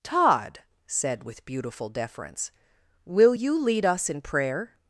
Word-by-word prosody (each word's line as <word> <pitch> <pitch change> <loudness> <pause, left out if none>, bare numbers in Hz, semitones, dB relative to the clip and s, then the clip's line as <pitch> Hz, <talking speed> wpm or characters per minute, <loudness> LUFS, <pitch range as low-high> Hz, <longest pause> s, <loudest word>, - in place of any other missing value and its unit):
Todd," 345 0 +3 0.2
said 130 -6 -2
with 115 -1 -15
beautiful 125 -4 -8
deference, 115 +1 -7 0.5
"will 225 +7 +7
you 270 +6 0
lead 230 -8 +1
us 180 -1 +2
in 150 -2 -6
prayer?" 145 - -3
180 Hz, 135 wpm, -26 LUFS, -, 0.5 s, will